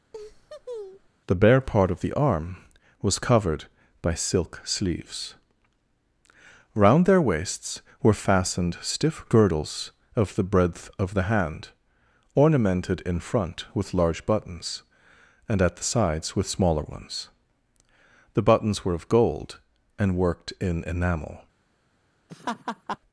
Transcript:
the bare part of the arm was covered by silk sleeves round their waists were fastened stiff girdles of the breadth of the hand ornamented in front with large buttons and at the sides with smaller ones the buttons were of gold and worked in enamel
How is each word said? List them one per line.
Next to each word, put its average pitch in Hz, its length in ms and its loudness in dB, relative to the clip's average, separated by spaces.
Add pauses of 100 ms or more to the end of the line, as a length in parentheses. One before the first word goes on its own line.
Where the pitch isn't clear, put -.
(1300)
the 92 200 2
bare 131 160 6
part 95 280 0
of 87 120 -6
the - 100 -4
arm 90 460 -2 (420)
was 101 180 -2
covered 98 500 0 (360)
by 82 140 -2
silk - 480 -4
sleeves - 720 -6 (1400)
round 110 320 6
their 190 160 6
waists 92 600 -4 (200)
were 107 240 4
fastened 92 560 2
stiff - 460 -4
girdles 87 640 2 (240)
of 104 180 0
the 110 80 -2
breadth 90 560 0
of 95 160 -4
the 95 100 0
hand 90 460 -2 (640)
ornamented 104 680 2
in 87 180 -4
front 87 460 -4 (100)
with 101 160 -4
large 85 320 0
buttons - 600 -6 (600)
and 101 140 0
at 87 160 2
the - 80 -10
sides 82 520 -2
with 98 120 -2
smaller 85 360 0
ones - 440 -14 (1040)
the 113 100 0
buttons 107 440 2
were 90 80 0
of - 160 -8
gold 113 500 0 (380)
and 95 180 0
worked 90 360 -2
in 85 320 -4
enamel 85 580 -4 (1700)